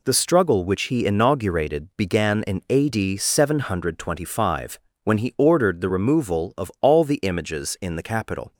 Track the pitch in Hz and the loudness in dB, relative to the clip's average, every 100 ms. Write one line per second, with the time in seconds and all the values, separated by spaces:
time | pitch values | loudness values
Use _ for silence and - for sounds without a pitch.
0 | - 127 - 175 175 104 87 98 - 123 | 0 0 4 2 4 2 2 -2 -2 -2
1 | 104 104 120 143 104 85 76 73 76 - | 0 2 2 2 0 -2 -2 -6 -10 -6
2 | 98 107 107 107 - 95 - 131 143 117 | 0 2 2 0 -2 -6 0 0 2 0
3 | 95 98 - - 143 151 123 92 87 80 | -2 -2 0 2 2 0 -2 -4 -4 -6
4 | - 85 87 - 104 73 60 - _ _ | -8 -8 -6 -2 0 -2 -8 -16 _ _
5 | - 107 123 - 143 170 104 85 92 92 | -2 0 -2 4 4 6 2 0 -2 0
6 | 110 160 110 82 92 - 92 - 131 160 | 2 0 0 -4 -4 -8 -10 0 4 4
7 | 147 147 95 87 78 78 71 - 95 82 | 2 -2 -2 -4 -6 -8 -8 -8 -6 -8
8 | - 113 - 76 60 | -6 -6 -6 -10 -10